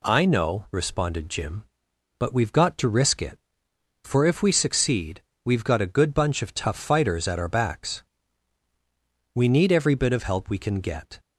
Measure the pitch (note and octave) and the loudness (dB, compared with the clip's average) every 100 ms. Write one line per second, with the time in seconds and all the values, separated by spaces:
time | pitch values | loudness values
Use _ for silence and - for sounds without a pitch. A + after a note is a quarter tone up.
0 | - A#2+ F#3 A#2+ D#2+ G2 - F#2+ - - | 2 2 4 2 0 -2 -4 -6 -4 -4
1 | F2 E2 D#2 - D#2 G2 - _ _ _ | -4 -4 -6 -8 -8 -10 -14 _ _ _
2 | _ _ B2 B2+ A2 D3+ E3+ - B2+ G#2+ | _ _ -2 0 2 2 2 2 0 2
3 | C3+ - C#2 - _ _ _ _ _ _ | 2 -2 -8 -12 _ _ _ _ _ _
4 | - C3+ D#3 - G3+ - D3+ - - A2+ | -2 2 2 2 0 2 0 -2 0 -2
5 | D#2 - _ _ A#2+ B2 A2 A#2 F#2+ C#3 | -4 -14 _ _ 0 0 2 0 2 2
6 | D3+ C#3+ D3 C#3 A2 - A2 - - D3+ | 2 2 0 -2 -6 -4 -4 -4 -2 0
7 | B2+ E2+ - F2 F2 A2+ G#2+ - - - | 2 0 -4 -4 -2 -2 -2 -6 -12 -12
8 | _ _ _ _ _ _ _ _ _ _ | _ _ _ _ _ _ _ _ _ _
9 | _ _ _ A#2+ B2 C3+ F#3+ E3+ D3 C3+ | _ _ _ 0 4 4 4 4 2 2
10 | B2+ B2 - F#2+ - G2+ - G2 F2+ D2+ | 0 0 -2 -4 -2 -6 -2 -4 -4 -8
11 | - - _ | -12 -20 _